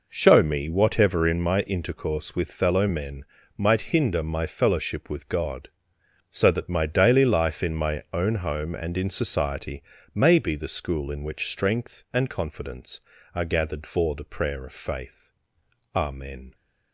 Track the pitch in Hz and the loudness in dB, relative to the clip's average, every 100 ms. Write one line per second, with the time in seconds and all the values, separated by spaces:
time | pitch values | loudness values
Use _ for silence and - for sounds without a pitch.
0 | _ - 190 147 78 73 76 87 107 - | _ 4 8 8 6 0 -2 2 2 4
1 | 101 87 82 85 85 95 - 92 82 87 | 2 4 2 2 0 0 0 -4 -4 -6
2 | 82 76 - - 82 - 90 90 101 82 | -4 -4 -4 -4 -4 0 2 2 2 -2
3 | 71 69 - _ _ - 101 110 - 160 | -6 -10 -16 _ _ -2 2 2 2 0
4 | 131 85 78 80 82 - 117 82 - 80 | 2 0 -2 -2 -4 0 2 2 -2 -8
5 | - 73 - 87 78 65 - _ _ _ | -6 -8 -4 -2 -2 -6 -14 _ _ _
6 | _ _ _ - 101 85 - 85 80 95 | _ _ _ 4 4 4 -2 -2 0 4
7 | 101 131 131 87 82 - 87 80 78 76 | 6 6 4 4 2 0 -4 -2 -2 -2
8 | - 90 98 110 87 76 78 82 85 87 | -4 -2 0 0 -2 -4 -4 -6 -4 -2
9 | 95 - - - 73 71 - 69 _ - | -2 -2 0 0 -2 -4 -8 -12 _ -20
10 | _ 101 143 170 87 76 76 - - 80 | _ 2 4 4 2 -4 -2 -4 -2 -2
11 | 71 73 73 76 - - 98 113 - - | -2 -6 -6 -6 -6 -2 0 0 -6 -18
12 | _ 120 131 - 80 - 69 64 - - | _ -4 -2 -4 -6 -6 -10 -10 -10 -12
13 | _ - - 90 82 82 80 76 - 92 | _ -20 -10 -6 0 0 0 -6 -4 0
14 | 80 71 76 - 78 69 65 - - 67 | 0 -2 -10 -4 -2 -2 -10 -10 -6 -6
15 | 64 - - _ _ _ _ _ _ 95 | -8 -16 -20 _ _ _ _ _ _ -2
16 | 76 67 67 67 65 _ _ _ _ | -2 -6 -10 -12 -16 _ _ _ _